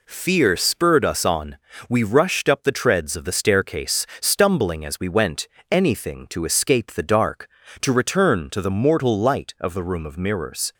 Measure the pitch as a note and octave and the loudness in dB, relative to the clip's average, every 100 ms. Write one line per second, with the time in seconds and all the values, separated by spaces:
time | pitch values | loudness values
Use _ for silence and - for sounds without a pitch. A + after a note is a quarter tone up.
0 | _ - - F#3 A2+ E2+ - - E3+ D#3 | _ -8 0 2 2 2 -2 0 4 4
1 | F#2+ D2+ F#2+ E2 D2 C#2+ _ - - A#2+ | 2 0 -2 -2 -6 -14 _ -20 -4 -2
2 | G#2 B2+ F3+ - - C#3+ - - B2+ F#2 | 4 4 2 0 0 0 0 0 2 2
3 | D2+ E2+ D2+ - - G2 F#2 D#2+ C2+ - | 0 -8 -6 0 2 2 2 -8 -4 -4
4 | - - - - G3+ F3+ F#2+ D#2+ D2+ - | -6 -6 -4 2 2 2 0 -2 -8 -6
5 | F#2 F#2 G2+ C#2+ - _ _ F3+ F#3 G2+ | -2 0 0 -2 -12 _ _ 0 2 0
6 | - C2+ C2 F2+ D#2+ - - B2+ - - | -6 -10 -10 -6 -2 -2 2 0 0 -8
7 | D#2+ G#2+ F#2 - - _ - - - B2 | 2 2 2 -4 -18 _ -20 -6 0 2
8 | A#2+ F#3 F#3+ G2+ D2 - F#2 F#2+ C3+ D#3+ | 2 2 2 2 -2 -4 -2 0 2 2
9 | C3 G#2 A#2+ B2 C2 - F#2 F2+ F2 F2 | 2 2 0 0 -8 -8 -6 -6 -6 -6
10 | D#2 D2+ F#2+ G2+ C#2+ - - | -6 -6 -4 -4 -6 -6 -8